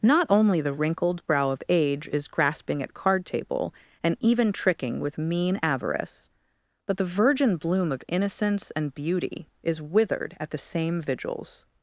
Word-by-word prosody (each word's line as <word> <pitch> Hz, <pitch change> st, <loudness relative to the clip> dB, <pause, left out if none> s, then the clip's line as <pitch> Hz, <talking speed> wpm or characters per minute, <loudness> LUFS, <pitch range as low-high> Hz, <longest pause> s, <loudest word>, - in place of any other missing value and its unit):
Not 305 Hz, +9 st, +6 dB
only 200 Hz, -5 st, +5 dB
the 145 Hz, -1 st, -1 dB
wrinkled 165 Hz, +4 st, -1 dB
brow 140 Hz, -4 st, +3 dB
of 135 Hz, -, -5 dB
age 150 Hz, -4 st, +2 dB
is 145 Hz, 0 st, -2 dB
grasping 145 Hz, 0 st, 0 dB
at -, -, -7 dB
card 190 Hz, -1 st, +1 dB
table, -, -, -3 dB, 0.3 s
and -, -, +2 dB
even 235 Hz, -2 st, +4 dB
tricking 165 Hz, -11 st, 0 dB
with 145 Hz, +1 st, -4 dB
mean 175 Hz, +4 st, 0 dB
avarice, 135 Hz, -, -2 dB, 0.6 s
but 195 Hz, -, 0 dB
the 195 Hz, -, +1 dB
virgin 220 Hz, +4 st, +3 dB
bloom 170 Hz, +1 st, 0 dB
of 130 Hz, -1 st, -4 dB
innocence 200 Hz, +2 st, -1 dB
and 150 Hz, -3 st, -3 dB
beauty 170 Hz, +1 st, -3 dB
is 165 Hz, -1 st, -2 dB
withered 195 Hz, +8 st, 0 dB
at 155 Hz, -, -7 dB
the 150 Hz, -, -4 dB
same 165 Hz, +3 st, -2 dB
vigils. 135 Hz, -4 st, -6 dB
170 Hz, 160 wpm, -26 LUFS, 150-195 Hz, 0.6 s, Not